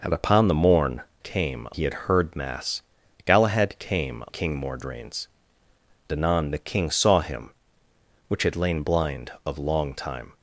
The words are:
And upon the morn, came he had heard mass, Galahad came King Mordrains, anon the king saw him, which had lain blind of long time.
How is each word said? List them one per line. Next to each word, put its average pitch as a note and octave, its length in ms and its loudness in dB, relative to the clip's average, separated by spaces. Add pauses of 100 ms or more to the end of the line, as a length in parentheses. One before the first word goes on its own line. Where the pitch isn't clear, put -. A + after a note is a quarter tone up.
And F2+ 100 -2
upon G#2+ 340 4
the F2 80 4
morn, D#2 480 4 (200)
came C2 480 -6
he D#2+ 140 -4
had - 220 -4
heard F2+ 300 2
mass, C2+ 460 -6 (440)
Galahad G#2 520 4
came C2 500 -6
King D#2+ 280 -4
Mordrains, C2+ 720 -8 (840)
anon D#2 380 2
the D2 80 -4
king E2+ 320 -2
saw F#2+ 300 6
him, A#1+ 300 -8 (760)
which - 140 -2
had E2 140 0
lain E2+ 260 0
blind D2 500 0 (140)
of C#2+ 120 -6
long D2 360 -2
time. B1+ 380 -10 (100)